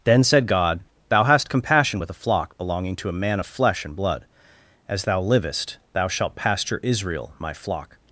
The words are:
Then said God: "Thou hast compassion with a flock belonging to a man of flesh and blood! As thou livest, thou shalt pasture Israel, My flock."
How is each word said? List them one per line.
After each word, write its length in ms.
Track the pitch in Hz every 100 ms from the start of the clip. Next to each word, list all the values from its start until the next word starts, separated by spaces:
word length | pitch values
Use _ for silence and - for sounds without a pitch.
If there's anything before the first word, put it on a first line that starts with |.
Then 200 | - 123
said 240 | 127 143 113
God: 340 | 95 85 85 - _ _
"Thou 140 | 107
hast 240 | 120 143 -
compassion 500 | 131 123 156 135 104
with 120 | 80
a 40 |
flock 420 | - 117 95 76 -
belonging 380 | 90 87 92 92
to 120 | 98
a 40 |
man 260 | 87 101 104
of 80 | 90
flesh 380 | - 123 90
and 120 | 78 -
blood! 300 | 95 67 - _ _ _ _ _ -
As 160 | 98
thou 160 | 107 92
livest, 580 | 95 123 80 - - - _
thou 140 | 95 95
shalt 280 | - 87 -
pasture 440 | 113 101 - -
Israel, 500 | 123 113 95 78 57 -
My 160 | 80
flock." 440 | 71 - 82 69 _ _